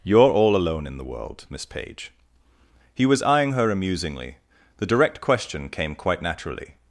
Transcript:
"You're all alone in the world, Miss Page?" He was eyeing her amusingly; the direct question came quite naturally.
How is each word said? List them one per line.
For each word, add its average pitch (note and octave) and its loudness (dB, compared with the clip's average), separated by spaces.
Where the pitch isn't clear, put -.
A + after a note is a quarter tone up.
"You're A2+ 6
all G#2 4
alone D#2+ 0
in C2+ -10
the C2+ -12
world, A#1 -12
Miss - -12
Page?" - -14
He B2+ 0
was C3 4
eyeing C#3+ 2
her A#2+ 2
amusingly; E2+ -4
the G#2 -4
direct A#2 2
question D#2+ -2
came D2+ -6
quite - -2
naturally. - -8